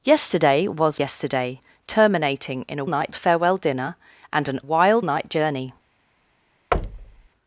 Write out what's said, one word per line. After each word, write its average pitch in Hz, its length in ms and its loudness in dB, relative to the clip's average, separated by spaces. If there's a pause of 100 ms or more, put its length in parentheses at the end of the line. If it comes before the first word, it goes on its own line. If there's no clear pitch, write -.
Yesterday 165 640 2
was 156 320 0
yesterday, 131 640 -4 (260)
terminating 151 800 2
in 147 80 -10
a 139 80 -6
night 151 320 -4
farewell 175 420 2
dinner 135 400 -4 (340)
and 147 180 -2
an 135 120 -4
wild 180 460 2
night 156 320 -2
journey. 143 420 -2 (1700)